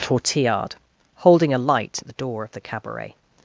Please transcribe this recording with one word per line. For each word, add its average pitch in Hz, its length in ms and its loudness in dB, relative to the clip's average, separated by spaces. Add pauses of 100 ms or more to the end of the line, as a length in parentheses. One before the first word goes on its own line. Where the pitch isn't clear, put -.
Tortillard, 117 720 -2 (420)
holding 165 360 6
a 127 40 2
light, 123 420 -2
at - 100 -14
the 123 60 -18
door 117 300 -8
of 110 100 -14
the - 80 -12
cabaret. 110 520 -10 (300)